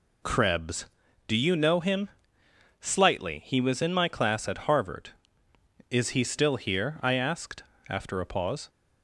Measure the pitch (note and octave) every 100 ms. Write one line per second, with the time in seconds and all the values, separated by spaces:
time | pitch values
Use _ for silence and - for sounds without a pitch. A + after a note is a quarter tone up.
0 | _ _ - - G#2 E2+ D#2+ - - _
1 | _ _ - A2 D3+ F3 D3+ F3 E3+ G3
2 | G3+ _ _ _ _ _ _ _ - -
3 | F#3 - E2+ D2 - C3 B2+ B2+ E3 F3+
4 | E3+ - A2 A2 - F#2+ - D3 F#2+ -
5 | - - _ _ _ _ _ _ - B2
6 | A#2 C3+ A#2 - D3+ C3 - F#2+ B2 D#3
7 | B2+ B2+ C3 E3+ - - - _ - F#2+
8 | - F#2+ F2 G2+ F2+ C#3+ - _ _ _